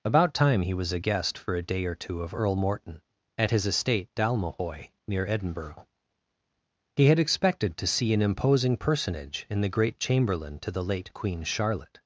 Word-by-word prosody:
About 160 +1 +5
time 140 -10 +4
he 95 +1 -2
was 90 -1 -2
a 90 - -2
guest 95 -1 -1
for 90 - -4
a 85 - -2
day 95 +1 -3
or 90 -1 -3
two 85 +1 -7
of 85 - -8
Earl 100 -4 0
Morton, 95 -5 -3 0.4
at 110 -2 +2
his 110 -3 +2
estate 100 -1 +1
Dalmahoy, 90 -8 -2 0.2
near 95 -2 -2
Edinburgh. 85 -8 -5 1.1
He 140 -1 +7
had 155 +3 +7
expected 165 - +2
to 95 - -4
see 110 +5 +2
an 105 - +3
imposing 125 +5 +3
personage 90 - -2
in 100 -1 -1
the 100 - +1
great 110 +3 0
Chamberlain 90 - 0
to - - -6
the 95 - -4
late 90 0 -5
queen 90 -6 -4
Charlotte. 105 +5 -2
100 Hz, 185 wpm, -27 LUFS, 90-115 Hz, 1.1 s, He